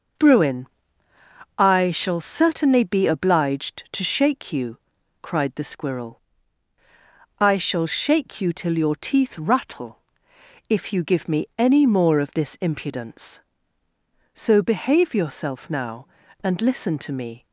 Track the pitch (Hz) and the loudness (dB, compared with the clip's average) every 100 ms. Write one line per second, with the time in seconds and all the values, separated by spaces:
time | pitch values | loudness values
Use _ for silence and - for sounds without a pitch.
0 | _ _ 302 247 147 127 127 _ _ _ | _ _ 6 6 4 -2 -10 _ _ _
1 | _ _ _ - - - 196 185 180 165 | _ _ _ -20 -18 2 4 4 2 0
2 | - 170 - - 330 - 285 254 220 196 | -4 -4 -6 0 0 2 2 2 2 0
3 | 185 160 185 170 139 139 - - - - | 2 2 2 2 2 -2 -6 -12 -14 -6
4 | 180 - 285 277 - 143 120 117 _ _ | -4 0 0 0 -6 -6 -6 -10 _ _
5 | _ _ - 165 143 - 143 - 143 127 | _ _ -4 -2 -2 -4 -10 -6 -6 -6
6 | 117 117 _ _ _ _ _ _ _ _ | -8 -14 _ _ _ _ _ _ _ _
7 | _ _ _ _ 202 196 - 175 165 - | _ _ _ _ 2 2 0 -2 -2 -4
8 | - 320 - - 180 - 175 165 156 151 | 0 0 0 -4 -4 -2 -2 0 -2 -2
9 | - 269 262 - 156 240 - - 117 - | 0 0 0 -4 0 0 -2 -14 -14 -16
10 | _ _ _ _ - - _ 208 - 185 | _ _ _ _ -20 -20 _ -2 0 -4
11 | 160 175 - 151 - - 247 285 277 202 | 0 -2 0 -4 -4 0 4 6 4 4
12 | 170 151 143 - 147 - 175 147 147 127 | 4 2 0 -4 -4 -4 -4 -4 -6 -8
13 | 113 - - - _ _ _ _ _ _ | -12 -12 -14 -14 _ _ _ _ _ _
14 | _ _ _ - - 208 196 185 - 311 | _ _ _ -8 2 2 2 -2 2 2
15 | 349 214 156 - 151 131 - 147 120 113 | 2 0 -2 -4 -6 -6 -6 -6 -4 -10
16 | - _ _ _ 190 180 233 254 190 151 | -18 _ _ _ -4 0 0 -2 -4 -4
17 | - 135 120 120 _ | -4 -6 -8 -12 _